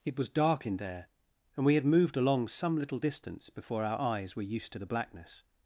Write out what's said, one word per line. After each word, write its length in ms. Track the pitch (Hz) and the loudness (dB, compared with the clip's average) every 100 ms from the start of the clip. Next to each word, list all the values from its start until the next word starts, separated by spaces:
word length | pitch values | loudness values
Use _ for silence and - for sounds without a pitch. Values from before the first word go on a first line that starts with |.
It 140 | - 131 | -4 -4
was 120 | 131 | -2
dark 360 | - 156 151 | 2 2 2
in 120 | 113 95 | -2 -4
there, 320 | 101 90 - _ _ _ _ | -4 -8 -12 _ _ _ _
and 100 | - | 2
we 100 | 139 | 4
had 100 | 147 | 4
moved 320 | 139 165 170 135 | 6 6 4 4
along 300 | 127 135 113 | 2 2 0
some 300 | - 175 160 | -2 0 0
little 220 | 139 127 | 0 -2
distance 500 | 151 - - 87 - | -2 -4 -10 -10 -12
before 340 | - - 110 | -16 -6 -2
our 160 | 110 107 | 0 0
eyes 360 | 127 107 95 | -2 -2 -6
were 60 | - | -6
used 320 | 101 110 - | -4 -4 -6
to 60 | 104 | -10
the 60 | |
blackness. 580 | 95 117 - 87 82 - _ _ | -4 -4 -4 -10 -16 -20 _ _